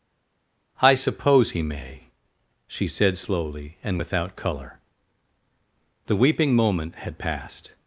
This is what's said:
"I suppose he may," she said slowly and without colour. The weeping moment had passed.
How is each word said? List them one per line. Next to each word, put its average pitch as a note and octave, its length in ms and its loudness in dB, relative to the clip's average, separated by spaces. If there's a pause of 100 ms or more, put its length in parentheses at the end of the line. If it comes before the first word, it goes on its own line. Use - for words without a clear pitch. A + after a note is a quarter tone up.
(800)
"I C3+ 120 8
suppose C3 580 4
he E2 100 -2
may," C#2+ 460 -8 (580)
she - 200 -4
said F#2 300 2
slowly D#2 680 -6
and F#2+ 160 -2
without F2+ 400 -4
colour. D2 440 -6 (1300)
The G#2+ 80 2
weeping C#3 400 2
moment F#2+ 400 0
had - 240 -10
passed. - 540 -8 (140)